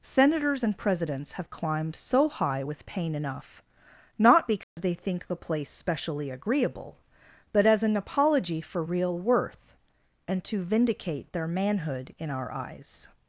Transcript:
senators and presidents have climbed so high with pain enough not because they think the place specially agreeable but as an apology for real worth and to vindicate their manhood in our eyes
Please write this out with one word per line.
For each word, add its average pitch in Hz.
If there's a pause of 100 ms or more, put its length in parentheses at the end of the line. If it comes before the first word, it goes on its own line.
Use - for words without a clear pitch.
senators 285
and 214
presidents 156
have -
climbed 156
so 277
high 139
with 147
pain 165
enough 139 (560)
not 254
because -
they 175
think 180
the 180
place 151
specially 147
agreeable 170 (540)
but 202
as 220
an 214
apology 202
for 165
real 175
worth 185 (520)
and 185
to 196
vindicate 208
their 165
manhood 165
in 160
our 131
eyes - (220)